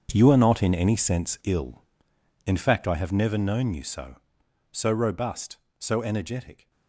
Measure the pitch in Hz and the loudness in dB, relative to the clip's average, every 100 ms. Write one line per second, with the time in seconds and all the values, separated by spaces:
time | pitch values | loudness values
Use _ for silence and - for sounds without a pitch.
0 | - 101 123 135 113 113 95 87 92 113 | -2 6 6 8 6 4 2 2 2 2
1 | - 87 85 - - 87 64 - _ _ | 0 0 -2 -6 -2 -2 -4 -14 _ _
2 | _ _ _ _ - 95 - 113 - 82 | _ _ _ _ -4 0 0 0 0 -2
3 | 90 98 110 107 98 110 127 78 67 - | -2 0 0 -2 -2 -2 -4 -6 -10 -12
4 | 67 64 _ _ _ _ _ - 113 110 | -14 -18 _ _ _ _ _ -4 -2 0
5 | 117 90 120 - - - _ _ - 113 | -2 -2 -8 -8 -14 -18 _ _ -4 -2
6 | 117 107 85 123 78 - _ _ | -2 -4 -6 -10 -12 -20 _ _